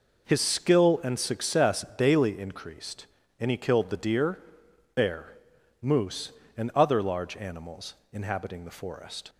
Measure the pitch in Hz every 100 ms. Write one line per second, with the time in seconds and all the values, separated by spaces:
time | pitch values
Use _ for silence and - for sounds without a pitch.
0 | _ _ - 147 - - - 175 175 165
1 | 127 123 - 120 - 165 123 98 - -
2 | 127 156 117 95 98 - 85 78 - -
3 | - _ _ _ 117 120 - 120 92 98
4 | 110 113 156 185 - - _ _ _ -
5 | 101 82 - - _ _ _ _ 123 147
6 | 95 - - - - - 113 139 156 120
7 | 98 90 87 - 101 85 85 80 - -
8 | _ 104 101 98 95 87 85 - 95 -
9 | 90 - -